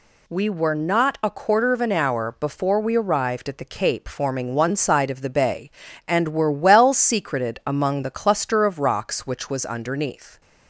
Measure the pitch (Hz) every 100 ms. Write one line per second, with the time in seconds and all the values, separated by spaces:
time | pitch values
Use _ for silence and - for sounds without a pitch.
0 | _ _ _ 170 208 175 160 151 160 208
1 | 269 - 208 - - 214 247 247 233 180
2 | 139 120 113 123 151 - 185 208 220 226
3 | 202 151 127 123 - 135 135 - 185 120
4 | - - 143 131 123 135 165 202 - 151
5 | 139 131 135 135 127 82 135 - - -
6 | - 170 160 156 156 143 175 214 254 269
7 | - 220 - 135 123 117 - 143 139 139
8 | 135 - 202 208 - 220 208 165 139 107
9 | 110 - - 127 - 135 - 117 117 135
10 | 147 - - - _ _